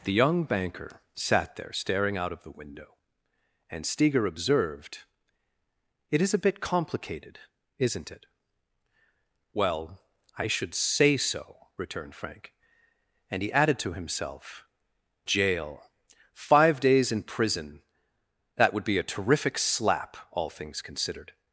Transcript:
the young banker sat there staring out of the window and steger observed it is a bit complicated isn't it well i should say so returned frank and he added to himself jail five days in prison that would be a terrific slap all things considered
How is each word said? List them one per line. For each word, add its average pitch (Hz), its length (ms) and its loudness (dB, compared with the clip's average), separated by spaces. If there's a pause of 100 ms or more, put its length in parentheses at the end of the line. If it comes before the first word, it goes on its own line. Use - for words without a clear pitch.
the 98 100 -2
young 151 320 4
banker 92 580 -4 (100)
sat - 440 0
there 80 140 -12
staring 101 460 0
out 90 140 -2
of 82 120 -12
the 80 60 -16
window 73 460 -16 (720)
and 78 160 -8
steger 135 400 2
observed 87 800 -2 (1040)
it 151 140 2
is 190 100 0
a 196 100 0
bit 196 160 2
complicated - 800 -4 (400)
isn't 110 340 -2
it - 140 -18 (1300)
well 90 480 -2 (380)
i 107 80 0
should 95 260 -2
say - 440 2
so - 500 -8 (100)
returned 82 380 -8
frank - 400 -14 (720)
and 98 140 -4
he - 100 -4
added 147 280 2
to 92 120 -4
himself 78 760 -10 (600)
jail 87 640 0 (420)
five 151 460 6
days 131 320 6
in 107 140 0
prison 80 580 -2 (720)
that 113 180 4
would 101 120 -2
be 101 140 2
a - 140 -4
terrific 131 460 0
slap - 580 -2 (140)
all 80 200 -2
things 76 300 -12
considered - 520 -8 (200)